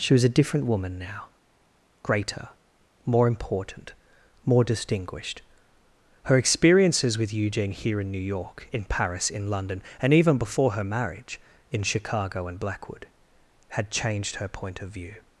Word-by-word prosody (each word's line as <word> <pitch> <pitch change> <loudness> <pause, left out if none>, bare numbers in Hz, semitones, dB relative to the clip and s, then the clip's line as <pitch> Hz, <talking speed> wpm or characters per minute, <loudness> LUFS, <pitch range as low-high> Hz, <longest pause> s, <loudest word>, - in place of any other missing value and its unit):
She 135 - +5
was 125 - +6
a 130 - +7
different 145 +3 +2
woman 95 -6 -2
now, 90 +1 -11 0.7
greater, 105 -1 -2 0.6
more 120 0 +5
important, 100 -4 -5 0.5
more 125 -1 +5
distinguished. 110 -4 -4 0.8
Her 130 - +5
experiences 165 - +6
with 110 -2 -1
Eugene 105 -1 -1
here 105 +3 -3
in 95 - -6
New 95 - -6
York, 95 +1 -7
in 120 -7 -5
Paris, 95 -3 -1
in 105 0 -6
London 95 -1 -5 0.2
and 130 +1 +3
even 165 -3 +7
before 120 +3 +1
her 105 0 -3
marriage, 115 +4 -5 0.3
in 100 - -3
Chicago 100 -3 -2
and 90 +1 -11
Blackwood, 100 -3 -9 0.6
had 110 -1 -5
changed 105 -2 -2
her 100 - -5
point 95 -1 -11
of 100 - -11
view. 90 -3 -13
105 Hz, 150 wpm, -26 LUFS, 95-120 Hz, 0.8 s, a